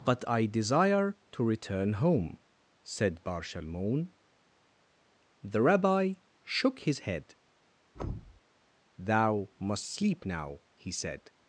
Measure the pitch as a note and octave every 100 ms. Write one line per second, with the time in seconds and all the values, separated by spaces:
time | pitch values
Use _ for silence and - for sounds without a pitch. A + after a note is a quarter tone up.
0 | - B2 - A#2 A2 A2 G#2+ C#3+ G3 G3+
1 | G3 G3+ _ - A#2 A2 - F#2+ G2+ G2+
2 | E3 D3+ E2 - _ _ _ _ - -
3 | G2+ E2+ - F2 - F2+ D#2+ F2 G2+ C#3
4 | F3+ _ _ _ _ _ _ _ _ _
5 | _ _ _ _ G2+ G2+ C3 G3 F#3+ F#3+
6 | F#3+ F#3+ _ _ - - C4 C4 - C#3
7 | - E2 - - _ _ _ _ _ -
8 | - - - - _ _ _ _ _ -
9 | F#2 A2 A2 G#2+ F#2+ _ G2 G2+ - -
10 | G#3 F3+ F#2+ E2+ D2 C#2+ _ _ F#2+ -
11 | E2+ C#2 - _